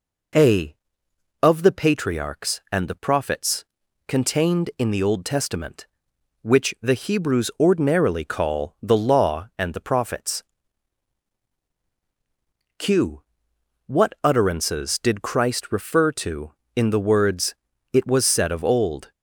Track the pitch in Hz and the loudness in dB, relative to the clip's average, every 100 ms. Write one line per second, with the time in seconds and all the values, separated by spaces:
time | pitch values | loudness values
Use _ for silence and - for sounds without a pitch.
0 | _ _ _ 156 143 101 76 _ _ _ | _ _ _ 4 6 4 0 _ _ _
1 | _ _ _ _ 151 160 180 - 156 147 | _ _ _ _ 2 4 2 4 0 0
2 | 101 80 73 71 - - _ 98 85 - | -2 -4 -6 -8 -8 -8 _ -4 -4 -6
3 | - 143 - 82 - - _ _ _ _ | 0 0 0 -4 -4 -6 _ _ _ _
4 | - 131 127 151 165 175 170 - 117 101 | -4 -2 0 0 0 0 -4 -2 -2 0
5 | 98 107 87 143 - 87 73 - - _ | 0 -2 -2 -4 -4 -8 -10 -14 -20 _
6 | _ _ _ _ 110 131 - - 117 127 | _ _ _ _ 2 2 2 -6 -2 -2
7 | - 208 160 127 113 - 160 175 139 175 | -2 -2 0 0 -2 0 2 2 2 2
8 | 131 85 78 - 80 76 76 _ 104 110 | 0 -2 -6 -4 -2 -2 -6 _ 0 2
9 | 110 139 90 76 101 - 90 80 - 127 | 4 4 4 0 -10 -6 -6 -6 -2 -2
10 | 120 - - - _ _ _ _ _ _ | -2 -8 -8 -10 _ _ _ _ _ _
11 | _ _ _ _ _ _ _ _ _ _ | _ _ _ _ _ _ _ _ _ _
12 | _ _ _ _ _ _ _ _ - 196 | _ _ _ _ _ _ _ _ 0 2
13 | 95 73 _ _ _ _ _ _ - 135 | 0 -4 _ _ _ _ _ _ -4 0
14 | 214 - 147 127 95 85 - 78 69 - | 0 0 0 2 2 0 -4 -4 -4 -2
15 | 120 104 - 135 120 120 - 104 - 165 | -2 -2 -4 -2 -2 -4 -6 -6 0 0
16 | 156 - - 76 76 _ _ - 113 104 | 0 -2 -8 -8 -10 _ _ -2 0 0
17 | 98 107 101 90 - - _ _ _ 131 | 2 4 2 0 -6 -8 _ _ _ 0
18 | - 131 - - 85 85 80 123 98 69 | 2 0 2 0 0 0 0 2 0 -4
19 | - _ | -12 _